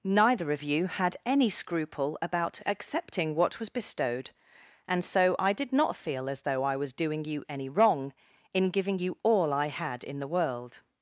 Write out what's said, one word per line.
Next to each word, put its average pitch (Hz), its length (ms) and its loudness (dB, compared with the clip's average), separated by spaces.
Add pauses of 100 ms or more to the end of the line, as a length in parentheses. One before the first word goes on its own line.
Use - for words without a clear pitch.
Neither 196 480 4
of 143 120 -2
you 147 240 0
had 180 280 -2 (120)
any 262 220 4
scruple 156 720 -4
about 170 420 -2
accepting 170 720 -4
what 165 240 2
was 220 100 -6
bestowed, 131 600 -4 (560)
and 180 180 0
so 185 320 4
I 196 160 2
did 262 180 -4
not - 240 2
feel 131 320 -4
as 135 140 -4
though 135 220 0
I 135 120 0
was 139 160 -4
doing 156 320 -2
you 151 240 -6
any 135 220 -6
wrong 147 440 4 (380)
in 185 200 4
giving 190 300 0
you 180 260 -2
all 190 280 4
I 143 160 0
had 143 360 -6
in 143 160 -8
the 139 80 -6
world. 135 540 -2 (200)